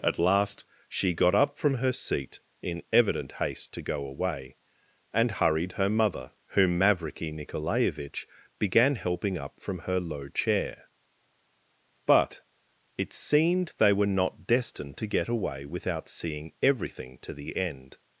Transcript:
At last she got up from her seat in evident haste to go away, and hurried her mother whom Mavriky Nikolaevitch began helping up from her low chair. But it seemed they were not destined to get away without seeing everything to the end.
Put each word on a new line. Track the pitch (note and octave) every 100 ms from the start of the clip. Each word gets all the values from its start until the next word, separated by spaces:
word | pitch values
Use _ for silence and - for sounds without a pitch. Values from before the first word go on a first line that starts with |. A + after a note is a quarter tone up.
At | D#2+ D#2+
last | F2 G2 G2+ - - _ _
she | - F#2+
got | E2 F2+
up | G2 C#3+ -
from | D3
her | B2+ B2+
seat | A#2+ - D2 C#2 - _ _
in | F#2 E2+ -
evident | A#2 A2 D#2 C#2
haste | - D#2 C#2 -
to | -
go | D2+ D2+
away, | C#2 C#2 F2+ D2 C2 - _ _ _ _ _
and | G#2+ A#2
hurried | G2+ E2+ D#2 F2
her | - G2
mother | A2 A2 D2+ B1+ _ _
whom | - F#2 F2
Mavriky | G2 F2+ D#2+ - D#2+
Nikolaevitch | D#2 D2 D#2+ D#2 A#2 A2 D2 C#2+ - - - _ _
began | G2 A2 C3
helping | B2 F2+ F2 G2+ F2+
up | C#2+ _
from | - F2+
her | - F#2
low | E2+ D2 C#2+
chair. | - - G#2 D2 - - _ _ _ _ _ _ _ _ _ _ _
But | - C3 C#2+ - _ _ _ _ _ -
it | F#2+
seemed | - - D3 D#3+ F#3 F3 -
they | G#2+
were | G2+ G2+
not | F#2+ F#2 -
destined | F2+ B2 - - C#2+ -
to | G#2+
get | G2 E2+
away | A#2 F2+ C2+
without | C#2+ F2 F#2 E2 -
seeing | - E2 D2+ D#2 _
everything | C3 B2+ D#2+ - B1+ C2
to | -
the | D2 C#2+
end. | - F#2 C2+ C2 - _ _